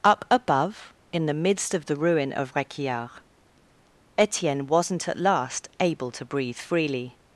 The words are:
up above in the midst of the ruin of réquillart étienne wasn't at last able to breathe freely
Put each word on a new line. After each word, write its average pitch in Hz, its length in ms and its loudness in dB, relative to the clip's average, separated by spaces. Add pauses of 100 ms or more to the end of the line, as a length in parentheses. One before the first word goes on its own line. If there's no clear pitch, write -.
up 202 280 4
above 165 640 0 (160)
in 165 160 0
the 147 60 0
midst 180 420 0
of 160 100 -2
the 151 100 -2
ruin 147 380 2
of 135 220 -4
réquillart 131 680 -4 (960)
étienne 156 460 2
wasn't 165 440 0
at - 120 -4
last 170 500 0 (100)
able 156 300 0
to 120 160 -10
breathe 127 320 -4
freely 139 640 -4 (160)